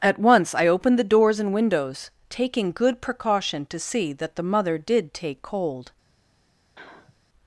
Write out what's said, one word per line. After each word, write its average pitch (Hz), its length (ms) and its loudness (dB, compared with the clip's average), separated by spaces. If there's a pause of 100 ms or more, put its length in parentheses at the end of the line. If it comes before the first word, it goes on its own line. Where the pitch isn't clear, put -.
At 196 140 2
once 208 380 4
I 156 100 2
opened 185 320 2
the 240 60 0
doors 214 360 4
and 208 140 -2
windows, 180 560 -2 (200)
taking 240 420 -2
good 240 300 0
precaution 202 680 -4
to 170 100 -10
see 165 360 -4
that 160 220 -8
the 175 80 -4
mother 180 360 0
did 185 340 -2
take 147 280 -10
cold. 151 500 -6 (1600)